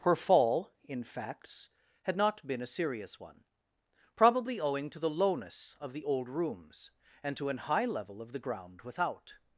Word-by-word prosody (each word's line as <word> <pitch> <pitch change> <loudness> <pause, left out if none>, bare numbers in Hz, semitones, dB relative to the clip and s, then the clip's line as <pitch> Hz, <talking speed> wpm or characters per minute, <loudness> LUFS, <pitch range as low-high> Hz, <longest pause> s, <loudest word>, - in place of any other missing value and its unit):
Her 175 -1 +6
fall, 170 -2 +5
in 130 -4 -6
facts, - - -5 0.3
had 185 -1 -1
not 210 -4 +2
been 130 -3 -3
a 125 - -5
serious 125 -3 0
one, - - -18 0.7
probably 240 +1 +6
owing 145 0 0
to 165 - -12
the 160 0 +1
lowness 185 +4 0
of 145 -3 -7
the 150 +3 -8
old 130 -3 0
rooms 135 - -4 0.3
and 145 -1 -3
to 140 0 -2
an 140 - -1
high 150 - +1
level 105 - -5
of 115 +1 -12
the 140 - -5
ground 95 -8 -8
without. 175 - -4
145 Hz, 175 wpm, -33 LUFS, 125-180 Hz, 0.7 s, Her